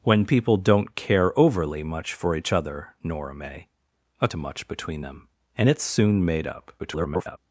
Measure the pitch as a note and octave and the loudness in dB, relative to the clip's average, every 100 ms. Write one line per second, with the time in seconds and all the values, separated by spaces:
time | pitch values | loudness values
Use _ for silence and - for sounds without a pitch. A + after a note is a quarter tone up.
0 | - G#2+ G2+ B2+ A2 G#2 F#2+ G2+ G#2 - | 6 4 4 2 4 2 4 4 2 -10
1 | - G2 F#2 - D#3+ G2 D#2 D2+ D#2 D#2+ | 0 4 4 4 2 2 -4 -4 -6 -8
2 | - - F2 D#2+ - F#2 D2+ C#2+ - _ | -8 -6 -2 -2 0 -2 -2 -10 -14 _
3 | E2 D#2 C#2 C#2+ C#2 C#2+ - _ _ _ | -8 -6 -8 -12 -12 -14 -20 _ _ _
4 | _ _ - E2 C#2 - - - - D#2 | _ _ -2 -2 -8 -10 -12 -10 -8 -10
5 | C#2 C#2 - _ _ - A#2+ D#3 - - | -10 -14 -20 _ _ 2 2 2 -2 2
6 | G#2 G2+ F2 D#2+ D2 - - _ - D#2 | 4 4 2 0 -4 -10 -18 _ -8 -4
7 | D2+ D2 - - _ | -4 -4 -6 -18 _